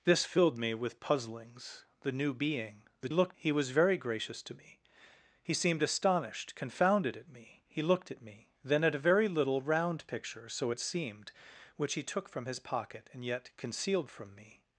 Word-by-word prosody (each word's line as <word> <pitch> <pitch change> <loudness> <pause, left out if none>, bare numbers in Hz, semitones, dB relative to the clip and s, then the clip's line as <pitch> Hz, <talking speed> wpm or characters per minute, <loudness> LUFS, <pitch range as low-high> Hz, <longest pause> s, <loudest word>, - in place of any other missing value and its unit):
This 175 -2 +6
filled 170 -7 +4
me 115 -1 -1
with 115 +1 -5
puzzlings. 120 -3 -4 0.2
The 140 - -2
new 140 +2 -1
being, 120 -7 -3 0.2
the 130 - -5
looked, 180 +3 +2
he 155 - -1
was 145 -3 +1
very 175 +7 +6
gracious 115 -7 -4
to - - -11
me; - - -22 0.6
he 165 - -2
seemed 165 -2 +2
astonished, 175 +1 +1
confounded 180 - +2
at 165 - -17
me; 115 -2 -21
he 155 - -5
looked 185 +2 +2
at 130 - -12
me, 105 0 -19 0.2
then 150 +4 +3
at 160 -2 +5
a 150 +4 +1
very 205 +5 +7
little, 140 -7 +1
round 160 +3 0
picture 115 -1 -8
so 120 - -2
it 120 0 -2
seemed 110 - -5 0.5
which 145 -1 -1
he 155 - -3
took 200 +4 -5
from 120 - -7
his 130 -1 -5
pocket, - - -6
and 125 -1 -11
yet 125 +1 -5
concealed 145 - -2
from 100 -3 -15
me. 110 +1 -22
145 Hz, 190 wpm, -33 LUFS, 120-170 Hz, 0.6 s, very